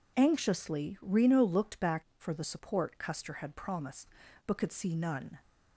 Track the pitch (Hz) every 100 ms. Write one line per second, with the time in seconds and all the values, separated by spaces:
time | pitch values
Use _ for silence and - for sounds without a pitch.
0 | _ - 277 311 - 175 - 151 147 190
1 | 196 208 247 262 220 175 208 - 175 160
2 | _ _ - 156 160 - - 196 156 _
3 | - 160 - 147 151 - - 180 135 -
4 | - - - - - 202 175 - 190 165
5 | 170 139 117 151 _ _ _